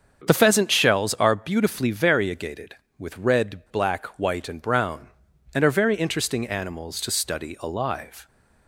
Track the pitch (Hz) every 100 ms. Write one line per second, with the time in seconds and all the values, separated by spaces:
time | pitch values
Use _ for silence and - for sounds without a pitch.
0 | _ _ - 165 220 208 190 - 123 98
1 | 107 - 110 107 - 208 214 - 127 104
2 | 170 143 98 87 82 73 - - _ _
3 | 90 - 107 127 104 98 _ 104 98 87
4 | - - 95 87 - 85 110 123 101 76
5 | - _ _ _ - 139 151 139 220 208
6 | 160 - - 120 117 101 92 85 82 -
7 | - - - 80 78 85 82 92 131 80
8 | 80 - - _ _ _